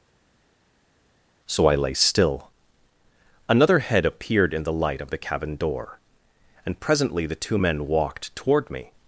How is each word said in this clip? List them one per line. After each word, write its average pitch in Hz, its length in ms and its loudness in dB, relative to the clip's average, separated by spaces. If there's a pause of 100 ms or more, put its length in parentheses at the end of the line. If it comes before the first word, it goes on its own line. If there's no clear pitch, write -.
(1500)
So 85 200 2
I 76 80 6
lay 69 200 -2
still. - 560 0 (960)
Another 147 320 6
head 98 240 0
appeared 85 500 0
in 80 80 -4
the 78 100 -4
light 73 300 -2
of 71 100 -10
the 78 60 -4
cabin 76 400 -6
door, 69 420 -6 (680)
and 92 140 -6
presently 123 460 -2
the 78 100 -6
two - 220 -4
men 80 320 0
walked 76 480 -2
toward 143 360 0
me. 65 220 -12 (140)